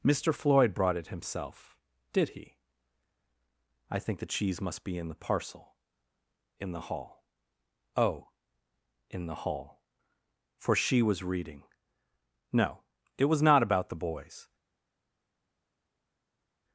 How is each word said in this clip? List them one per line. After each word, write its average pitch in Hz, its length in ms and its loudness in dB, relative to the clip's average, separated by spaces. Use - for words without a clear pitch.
"Mister 147 300 2
Floyd 135 420 4
brought 92 220 0
it 85 120 -6
himself, - 680 -10
did 180 180 2
he? - 280 -18
I 101 100 -2
think 104 220 -6
the - 60 -6
cheese 95 360 -4
must 92 220 -8
be 90 120 -6
in 82 120 -6
the 80 80 -10
parcel - 600 -6
in 95 120 -6
the 85 100 -6
hall - 420 -10
oh, 95 340 0
in 90 160 -6
the 80 160 -8
hall" 73 400 -8
for 110 180 2
she 123 260 2
was 98 220 2
reading. 85 400 -6
No, 107 320 0
it 135 80 4
was 151 160 2
not 147 220 8
about 98 260 0
the 87 60 -6
boys. 80 540 -8